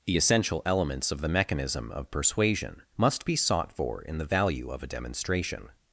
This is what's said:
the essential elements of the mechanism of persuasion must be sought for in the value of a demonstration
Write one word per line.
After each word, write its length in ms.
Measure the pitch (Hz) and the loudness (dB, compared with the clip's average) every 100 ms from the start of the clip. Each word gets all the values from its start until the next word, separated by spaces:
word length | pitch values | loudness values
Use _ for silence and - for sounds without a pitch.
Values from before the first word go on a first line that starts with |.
the 120 | - | 2
essential 460 | 85 - 117 104 80 | 2 6 4 4 -2
elements 460 | 90 95 80 67 - | 2 2 2 0 -2
of 100 | 71 | -2
the 60 | 78 | 2
mechanism 640 | 90 98 71 67 - 57 | 2 2 0 -2 -4 -6
of 180 | - 67 | -8 -6
persuasion 760 | - - - 107 104 - 85 - - | 0 0 2 2 0 -6 -12 -14 2
must 280 | 120 - | 2 2
be 100 | - | -2
sought 380 | 160 - 85 - | 0 2 0 -2
for 280 | - 64 52 | -4 -4 -4
in 160 | - 80 | -6 -6
the 80 | |
value 440 | 73 92 98 65 62 | 0 2 2 0 -4
of 120 | 64 | -8
a 60 | 65 | -8
demonstration 840 | 64 60 62 - 92 87 - - - _ | -8 -6 -6 0 0 0 -8 -12 -20 _